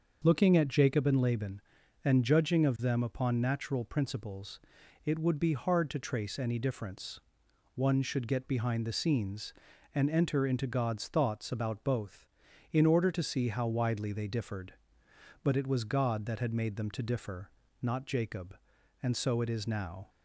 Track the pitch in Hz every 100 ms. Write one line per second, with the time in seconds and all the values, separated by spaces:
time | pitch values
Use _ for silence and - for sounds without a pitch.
0 | _ _ 160 165 190 175 143 147 139 151
1 | 139 135 127 117 104 98 _ _ _ _
2 | 143 131 120 156 156 170 151 117 123 120
3 | 120 - 123 120 123 135 - 131 110 151
4 | 135 120 104 98 101 - _ - - _
5 | - 156 160 151 170 139 - 175 156 143
6 | - 120 104 - 120 120 131 - 104 95
7 | - - _ _ _ _ _ - 135 135
8 | 131 139 113 131 - 127 120 113 113 -
9 | 170 135 98 104 - - - - _ 143
10 | 139 160 170 143 135 127 131 123 117 110
11 | - 160 127 107 - 113 113 107 - 127
12 | 101 - _ _ _ - _ 156 156 170
13 | 180 - - 131 120 107 117 117 117 107
14 | 104 104 104 117 - 98 92 - _ _
15 | _ - - - 147 131 135 131 107 139
16 | 131 110 107 113 120 113 113 101 107 -
17 | 113 120 - 90 107 _ _ _ 120 123
18 | 135 131 113 98 90 - _ _ _ _
19 | 131 120 139 120 117 113 101 110 90 92
20 | 95 _